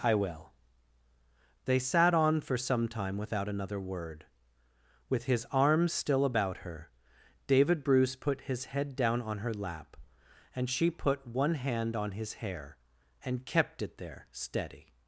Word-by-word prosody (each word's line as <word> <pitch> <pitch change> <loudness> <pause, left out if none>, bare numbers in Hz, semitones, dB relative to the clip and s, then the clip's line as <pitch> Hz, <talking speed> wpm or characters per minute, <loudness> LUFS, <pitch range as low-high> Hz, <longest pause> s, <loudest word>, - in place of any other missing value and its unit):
"I 115 -2 +5
will." 90 -9 -3 1.1
They 130 0 +4
sat 170 +7 +5
on 155 -1 +4
for 130 -3 -1
some 125 -1 0
time 100 -4 -4
without 105 -1 -3
another 100 0 -4
word. 85 -5 -7 0.8
With - - 0
his 125 -3 +1
arms 155 +5 +4
still 140 -4 +2
about 105 -8 0
her, 85 -3 -11 0.6
David 140 +4 +5
Bruce 130 -1 +4
put 140 0 -3
his 130 -1 -4
head 140 0 -4
down 120 -2 +2
on 110 -3 -5
her 115 +2 -3
lap, 90 -7 -8 0.6
and 125 -1 -2
she 165 +7 +2
put 140 -4 -1
one 135 +7 +1
hand 115 -5 -2
on 105 -2 -2
his 110 +1 -6
hair, 90 -10 -8 0.5
and 125 0 -4
kept - - +1
it - - -7
there - - -12
steady. 75 +2 -6
120 Hz, 155 wpm, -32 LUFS, 100-135 Hz, 1.1 s, I